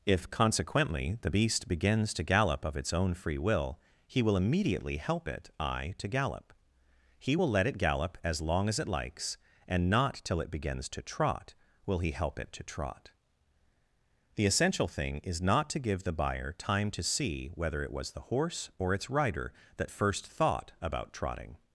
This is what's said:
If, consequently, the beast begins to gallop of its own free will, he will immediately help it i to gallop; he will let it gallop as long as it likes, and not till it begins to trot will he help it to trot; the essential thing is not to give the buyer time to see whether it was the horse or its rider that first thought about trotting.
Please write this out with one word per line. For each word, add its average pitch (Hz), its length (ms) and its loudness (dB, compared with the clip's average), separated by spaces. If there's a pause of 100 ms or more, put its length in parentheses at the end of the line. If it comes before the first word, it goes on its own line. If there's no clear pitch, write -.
If, 95 260 4
consequently, 98 880 2
the 82 100 0
beast 110 400 2
begins 101 460 4
to 85 100 -2
gallop 92 400 4
of 76 120 -2
its 71 180 -2
own 90 200 2
free 76 240 -4
will, 76 420 0 (260)
he 131 160 0
will 107 160 4
immediately 101 600 2
help 165 300 -4
it - 300 -8
i 67 400 -4
to - 100 -8
gallop; 110 460 -4 (640)
he - 180 0
will 175 160 2
let 101 160 4
it 117 120 -2
gallop 80 480 0
as 82 160 0
long 85 260 2
as 107 100 0
it - 120 -2
likes, 67 480 -6 (320)
and 90 200 4
not 123 360 2
till 85 160 0
it 78 100 -6
begins 71 380 -4
to - 120 -10
trot - 520 -4 (320)
will 95 140 0
he 85 120 0
help 71 260 -2
it 60 140 -8
to - 120 -14
trot; - 480 -8 (1200)
the 110 100 4
essential 127 440 4
thing 71 300 -4
is 87 220 -6
not 117 280 2
to 165 100 -4
give 104 240 -2
the 90 80 -2
buyer 67 400 -2
time 104 400 0
to - 100 -8
see 78 520 -4
whether 80 280 -2
it 64 120 -6
was 67 180 -6
the - 160 -14
horse 156 500 -2
or 92 160 0
its - 160 -4
rider 104 440 -2 (240)
that - 120 -4
first - 380 0
thought - 540 -2
about 60 320 -6
trotting. 58 420 -6 (180)